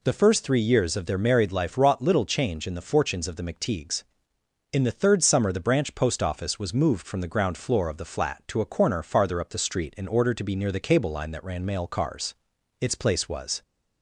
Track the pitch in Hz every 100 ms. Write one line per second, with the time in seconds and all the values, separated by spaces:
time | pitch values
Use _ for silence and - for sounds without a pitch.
0 | - - 208 220 - 123 107 123 87 104
1 | 87 95 110 127 101 92 87 123 139 -
2 | 139 180 101 - 123 80 92 87 - 151
3 | 143 92 85 82 85 - - 92 71 -
4 | _ _ _ _ _ _ _ 139 123 -
5 | 202 202 - 147 101 92 113 135 143 -
6 | 127 - 87 - 80 - 98 113 160 95
7 | - 98 87 110 95 85 - 117 82 76
8 | 85 - 78 - - 113 104 - 185 87
9 | - 117 98 87 82 - - 98 80 -
10 | 92 113 120 113 101 98 101 92 - 165
11 | 92 76 78 80 92 90 95 98 87 -
12 | 78 - - - _ _ _ _ 123 -
13 | 120 87 - 69 65 - _ _ _ _